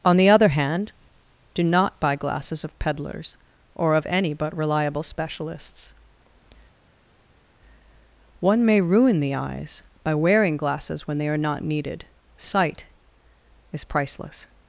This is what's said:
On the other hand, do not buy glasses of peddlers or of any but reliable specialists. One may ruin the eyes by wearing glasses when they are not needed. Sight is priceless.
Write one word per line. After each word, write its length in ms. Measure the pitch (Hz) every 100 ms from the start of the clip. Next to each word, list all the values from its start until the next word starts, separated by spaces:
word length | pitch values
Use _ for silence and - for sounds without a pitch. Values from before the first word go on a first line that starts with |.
On 140 | 180 180
the 120 | 190
other 200 | 214 214
hand, 440 | 143 139 165 214 _ _ _ _ _ _
do 100 | -
not 360 | 175 175 196 _
buy 160 | 147
glasses 480 | 143 143 - - 160
of 140 | 160 _
peddlers 580 | 156 147 143 - 160 - _ _ _
or 180 | - 165
of 140 | 156 151
any 260 | 180 180
but 220 | 151 156 165
reliable 460 | 151 151 147 147
specialists. 880 | 151 - 160 - 160 165 - - - - _ _ _ _ _ - _ _ _ _ _ _ _ _ _ _ _ _ _ _ _ _ _ _
One 260 | 175 220
may 160 | 226 214
ruin 380 | 170 202 262 175
the 160 | 139
eyes 480 | 135 135 131 147 - - _
by 100 | 156
wearing 420 | 151 170 214 196 147
glasses 480 | 147 143 - 156
when 140 | - 147
they 80 | 151
are 100 | 151
not 280 | 151 147
needed. 400 | - 151 143 165 - _ _ -
Sight 480 | - 196 165 - - _ _ _ _ _ _ _ _
is 100 | 147
priceless. 640 | - 151 139 - - - - _